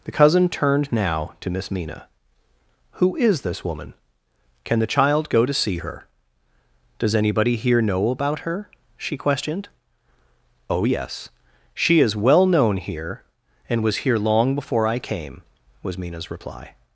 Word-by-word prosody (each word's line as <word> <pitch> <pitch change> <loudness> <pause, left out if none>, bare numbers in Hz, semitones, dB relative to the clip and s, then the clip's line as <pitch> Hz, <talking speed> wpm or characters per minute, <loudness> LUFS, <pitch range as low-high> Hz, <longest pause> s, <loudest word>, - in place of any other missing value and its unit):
The - - -9
cousin 175 +4 +6
turned 145 -2 +1
now 85 -9 -1
to - - -5
Miss 95 +1 -5
Mina: 90 -5 -7 0.9
"Who 180 0 +1
is 205 - +2
this 90 -3 -5
woman? - - -7 0.7
Can 115 - 0
the 110 - +1
child 145 +4 +2
go 115 +1 +4
to 140 - -3
see 105 -9 0
her? - - -9 0.9
Does 105 - 0
anybody 110 +2 +2
here 120 +1 +2
know 100 0 +1
about 140 +4 -2
her?" 180 +5 -6 0.3
she 150 - -4
questioned. 150 +8 -2 1.0
"Oh - - 0
yes, 65 - -3 0.4
she 170 -1 +4
is 110 -7 +3
well 130 - +6
known 140 - +3
here 85 -4 -7 0.5
and 115 -2 0
was 110 -2 +1
here 125 -4 +1
long 110 +5 +2
before 120 -6 0
I 115 +2 -1
came," 75 - -8 0.4
was 90 -1 -5
Mina's 85 -2 -8
reply. - - -12
115 Hz, 150 wpm, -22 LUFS, 100-145 Hz, 1.0 s, cousin